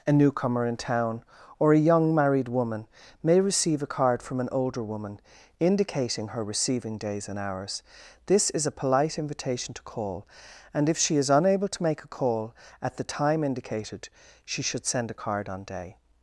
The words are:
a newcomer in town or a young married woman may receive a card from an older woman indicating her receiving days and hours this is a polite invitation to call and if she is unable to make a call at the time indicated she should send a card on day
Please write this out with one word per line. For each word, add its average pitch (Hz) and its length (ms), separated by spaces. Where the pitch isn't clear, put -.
a 147 60
newcomer 135 520
in 120 120
town 117 460
or 151 140
a 156 120
young 160 300
married 139 320
woman 117 400
may 170 180
receive 180 440
a - 100
card 127 300
from 131 160
an 123 120
older 127 320
woman 104 380
indicating 160 720
her 113 140
receiving 110 540
days 104 320
and 101 80
hours 98 460
this 202 240
is 156 160
a 143 140
polite 139 400
invitation 139 560
to - 80
call 98 420
and 151 160
if 165 80
she - 200
is 135 120
unable 190 380
to - 160
make 156 200
a - 100
call 117 420
at - 160
the 131 60
time 151 400
indicated 117 680
she - 200
should - 240
send 117 240
a - 100
card 101 300
on 95 160
day 92 320